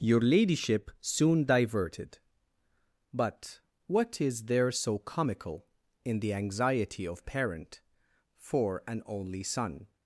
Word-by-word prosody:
"Your 115 +1 +6
ladyship 125 - +4
soon 155 0 +4
diverted! 115 - +1 1.0
but - - -3 0.3
what 230 +6 +1
is 125 -7 -1
there 125 +1 +3
so 120 -4 0
comical 105 - -4 0.4
in 110 -3 -2
the 105 -1 -1
anxiety 100 0 -1
of 85 0 -9
parent 120 - -4 0.5
for 95 -2 -1
an 115 -1 -6
only 95 -2 -7
son?" 95 - -4
115 Hz, 115 wpm, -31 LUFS, 100-130 Hz, 1.0 s, Your